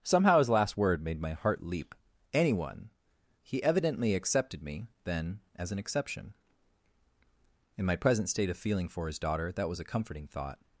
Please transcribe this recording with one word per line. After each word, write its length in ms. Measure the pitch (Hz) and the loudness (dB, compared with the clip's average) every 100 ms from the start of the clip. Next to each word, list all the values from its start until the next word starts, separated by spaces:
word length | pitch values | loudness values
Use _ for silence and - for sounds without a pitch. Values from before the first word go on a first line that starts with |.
Somehow 340 | - 180 196 170 | 4 4 8 6
his 120 | 123 | 6
last 280 | 110 104 - | 4 4 2
word 260 | 101 85 | 2 2
made 180 | 80 80 | 0 -4
my 120 | 80 | -4
heart 280 | 78 107 - | 0 0 0
leap. 320 | 85 87 - - _ _ _ | -4 -6 -6 -16 _ _ _
"Anyone!" 560 | 139 165 101 73 - 98 _ _ _ _ _ | 0 2 2 -2 -8 -16 _ _ _ _ _
He 180 | - 135 | -6 0
evidently 520 | 147 170 160 131 113 | 2 2 0 0 0
accepted 480 | 95 - 135 - - | 0 2 0 0 -10
me, 240 | 73 76 113 _ | -10 -10 -12 _
then, 380 | - 85 82 104 _ | -4 -2 -2 -8 _
as 160 | - 90 | -10 -6
an 80 | 101 | -6
exception. 540 | - 147 - - - - _ _ _ _ _ _ _ _ _ _ _ _ _ - | -2 -4 -4 -10 -12 -18 _ _ _ _ _ _ _ _ _ _ _ _ _ -4
In 80 | |
my 100 | 95 | -2
present 340 | 87 131 113 92 | 2 2 2 0
state 200 | - 95 | -2 -2
of 80 | 87 | -2
feeling 300 | 107 101 87 | -2 -2 -2
for 200 | - 80 | -4 -6
his 120 | 78 | -4
daughter, 320 | 78 80 85 | -4 -2 -4
that 160 | - 85 | -4 -4
was 120 | 87 | -6
a 40 | |
comforting 440 | 82 113 110 76 73 | -6 -6 -6 -10 -10
thought. 320 | 73 69 - _ _ | -8 -8 -10 _ _